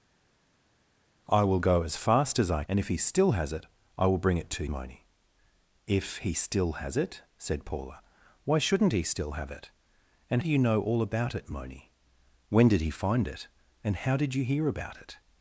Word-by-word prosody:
"I 105 0 +5
will 95 -2 +3
go 90 -1 +4
as 80 -2 -3
fast 130 +5 +3
as 110 -8 +2
I 75 -4 -1
and 100 +1 +1
if 100 - -2
he 90 - -1
still 190 - +4
has 85 - -2
it 80 - -7 0.3
I 95 - +3
will 95 -1 +3
bring 90 0 +2
it 80 - -7
to - - -3
Moni. 65 -4 -10 0.8
"If 100 -1 -1
he - - -4
still 85 -5 0
has - - -6
it?" - - -3
said - - -5
Paula. 65 -1 -9 0.4
"Why 155 +3 +2
shouldn't 195 +2 +3
he 90 - +1
still 75 -2 -2
have 75 -1 -8
it? - - -16 0.6
And 120 - +1
do 160 - -2
you 145 - +3
know 110 -5 +3
all 115 +3 0
about 115 +3 -2
it, - - -8
Moni? 65 -1 -12 0.6
When 115 +3 +8
did 100 -7 +4
he 80 - -2
find 105 +7 0
it, - - -10 0.3
and 100 - -2
how 130 +9 0
did 145 -3 -1
you 135 0 0
hear 145 +4 0
about 135 - -6
it?" - - -17
100 Hz, 205 wpm, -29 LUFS, 80-125 Hz, 0.8 s, When